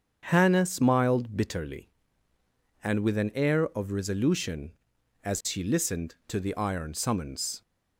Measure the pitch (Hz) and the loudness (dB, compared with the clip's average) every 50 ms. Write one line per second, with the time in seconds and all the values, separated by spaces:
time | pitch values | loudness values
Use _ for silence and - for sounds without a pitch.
0 | _ _ _ _ - - 170 175 185 185 180 185 185 180 - - 127 127 127 127 | _ _ _ _ -4 2 4 6 6 6 6 4 2 0 0 2 4 4 6 6
1 | 127 127 127 123 120 113 104 98 107 - - 92 78 71 69 - - _ _ _ | 4 4 2 2 0 -4 -2 -2 -2 -2 -2 -6 -6 -6 -10 -12 -14 _ _ _
2 | _ _ _ _ _ _ _ _ _ _ _ _ _ _ _ _ - 107 107 104 | _ _ _ _ _ _ _ _ _ _ _ _ _ _ _ _ -4 -2 0 0
3 | 101 110 104 107 104 107 - 135 143 147 151 160 160 - - 110 101 98 101 101 | 0 0 0 0 0 0 0 0 0 2 2 2 0 -2 -2 -6 -4 -2 -4 -4
4 | 95 101 98 98 117 147 185 - - - 85 76 71 87 - _ _ _ _ _ | -2 -2 -2 2 2 2 2 0 -2 -6 -6 -8 -10 -12 -16 _ _ _ _ _
5 | _ _ _ _ _ 101 98 - - - - 101 87 101 143 170 - - 95 85 | _ _ _ _ _ -4 -4 -4 -4 -6 -6 -4 -2 0 0 0 0 -2 -4 -4
6 | 82 80 - _ _ - - 101 92 98 - - 104 101 95 87 80 78 76 - | -4 -8 -10 _ _ -6 -6 -4 -2 -4 -4 -2 -2 -2 -2 -4 -6 -6 -8 -6
7 | - 123 113 92 80 69 67 - - - - - _ _ _ _ _ _ _ | -2 -2 -2 -2 -4 -8 -8 -8 -8 -8 -8 -12 _ _ _ _ _ _ _